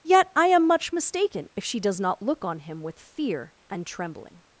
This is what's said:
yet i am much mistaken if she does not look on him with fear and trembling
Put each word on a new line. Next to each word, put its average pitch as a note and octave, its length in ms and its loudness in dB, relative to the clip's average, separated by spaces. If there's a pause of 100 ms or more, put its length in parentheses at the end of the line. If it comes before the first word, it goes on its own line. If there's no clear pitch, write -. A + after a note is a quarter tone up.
yet F#4 320 6
i E4 120 4
am F4 200 6
much E4 240 2
mistaken F4 640 -4
if G#3 80 -8
she - 160 -6
does F#3 200 -2
not F#3 220 -2
look B3+ 220 -4
on E3 160 -6
him D#3+ 220 -12
with D#3+ 180 -12
fear E3 540 -6 (160)
and F3 160 -8
trembling - 560 -12 (180)